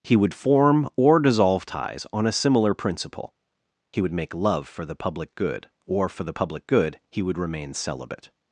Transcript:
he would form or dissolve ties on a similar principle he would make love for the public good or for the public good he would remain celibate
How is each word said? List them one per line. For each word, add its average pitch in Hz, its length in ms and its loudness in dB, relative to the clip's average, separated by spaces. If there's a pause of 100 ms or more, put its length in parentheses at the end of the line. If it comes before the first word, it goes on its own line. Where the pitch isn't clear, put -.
he 127 120 4
would 101 180 4
form 143 600 4
or 147 240 6
dissolve 107 460 2
ties 64 460 -10
on 107 140 0
a 113 60 2
similar 110 420 2
principle - 600 -6 (580)
he 104 100 -2
would 90 140 -2
make 85 220 -4
love 85 340 -2
for - 180 -12
the 76 100 -10
public 82 400 -8
good 67 320 -6 (180)
or 95 220 -2
for - 160 -10
the 80 100 -8
public 80 320 -6
good 85 340 0 (100)
he 104 120 -6
would 90 160 -2
remain 78 360 -6
celibate 64 560 -10 (220)